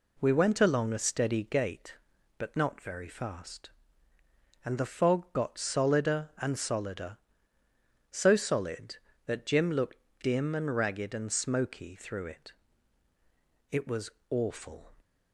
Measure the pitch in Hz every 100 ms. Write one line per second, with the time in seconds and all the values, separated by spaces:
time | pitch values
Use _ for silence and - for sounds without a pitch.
0 | _ _ 135 135 196 208 208 127 113 110
1 | - - 113 113 107 143 110 - - -
2 | _ _ _ _ - 156 147 - - 90
3 | 87 - 113 87 87 - - _ _ _
4 | _ _ _ _ _ _ 123 123 113 -
5 | 170 180 - 127 117 - - 143 135 147
6 | 147 151 151 - 135 135 - 113 101 92
7 | 92 104 _ _ _ _ _ _ _ _
8 | _ - 185 208 - 120 90 82 110 -
9 | _ _ - 117 - 147 170 147 123 -
10 | _ _ 135 123 147 156 156 117 107 98
11 | 101 113 110 - - 127 127 - 85 92
12 | - 104 85 - - _ _ _ _ _
13 | _ _ _ _ _ _ _ 143 139 113
14 | 104 _ _ 123 110 - - 78 - -
15 | _ _ _